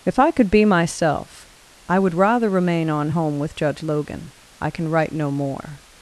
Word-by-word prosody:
If 185 - -2
I 275 +5 +6
could 255 - +2
be 215 +2 +6
myself, 170 -5 0 0.4
I 180 +2 +3
would 190 -3 +1
rather 215 +5 +3
remain 175 -4 0
on 150 0 -1
home 155 -2 -2
with 150 +2 -6
Judge 150 -2 -3
Logan. 150 -2 -6 0.3
I 150 - -2
can 165 0 -6
write 160 -2 0
no 150 -2 -3
more. 140 +1 -6
165 Hz, 190 wpm, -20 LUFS, 150-190 Hz, 0.4 s, I